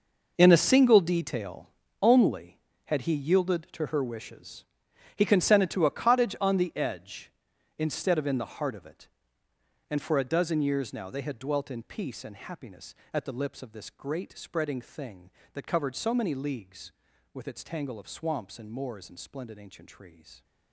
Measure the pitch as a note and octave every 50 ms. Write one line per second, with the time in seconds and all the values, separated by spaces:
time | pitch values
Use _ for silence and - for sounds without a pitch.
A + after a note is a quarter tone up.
0 | _ _ _ _ _ _ _ - F3 F3+ F3 D#3+ - - C4 C4+ C4+ A#3+ A#3 G3+
1 | E3+ E3+ F3 E3+ E3 - - A#2 G2+ F#2 - - D#2+ _ _ _ _ _ _ _
2 | - A3+ B3 C4 A3+ C#3+ G2+ E2+ E2 F2 - _ _ _ _ _ _ - D3+ C#3
3 | B2 E3 D#3+ D3 C3+ D3 F3+ F#3+ F3+ F3+ F#3 E3 D#3 _ - - D#3+ - - D3
4 | C3+ A#2+ A#2 A2 - - - - - - - - _ _ _ _ _ _ _ _
5 | - - _ - G3+ - G#3+ F#3 - - G#3+ G3+ G3 F3+ - G3 E3 D3 - -
6 | - A#3 B3 B3 A#3+ G3+ - - G3 G3 G3 F#3+ F3+ F3+ _ - D3 B2 G2 F2
7 | F2+ - - - - _ _ _ _ _ _ _ _ _ _ - D#3 D#3 - -
8 | - F#3+ F3 D#3+ C#3 C#3+ C3 B2 A#2 - - - C#3+ C#3 A2+ G2 D#2+ D#2 D2 _
9 | - _ _ _ _ _ _ _ _ _ _ _ _ _ _ _ _ _ D3+ D3
10 | - - D#3+ C#3 C3 B2 E3 E3+ F3+ D3+ E3 D#3 C#3+ C#3+ C#3+ C#3 C3 - - A2
11 | F#2+ F#2+ G#2+ C#3 A#2+ D3 B2+ A2 C3 C#3 D3 C#3+ C#3 - C3+ A#2 A2+ _ - -
12 | G3 C#3 A2 - - A2 G2+ - - - F3+ - C#3 G#2+ F#2+ F2 - - - _
13 | _ _ - D#3 - - A#2+ B2 C#3 C3+ - - C3 A2+ G#2+ A2 G2+ - _ _
14 | - C#3 D3+ F3 G3 - - - - - - E3+ D#3 D3 C3+ B2+ - - - -
15 | C#3+ A#2+ G2 F2+ F2+ F#2 _ _ - _ _ C#3+ - - - E3+ D3 C3+ B2+ -
16 | - A3+ B3 A#3+ A3+ E3+ C#3+ C3 C#3 D3 C#3 A#2 G2 F#2 - - - - _ _
17 | _ _ _ _ _ _ _ C3 B2 C#3 B2 - - - E3 D#3 C#3+ C3+ A#2 G#2+
18 | G2 - - - - E3 D#3 B2+ G2+ F#2+ - - A2 G#2 A2+ C3 C#3 C3 A2+ G2
19 | F#2 - F2 - - - - C#3 B2+ A2 G#2+ G#2 G#2 G2 - - - - - -
20 | G2+ F2 E2 E2 D#2+ - - - _ _ _ _ _ _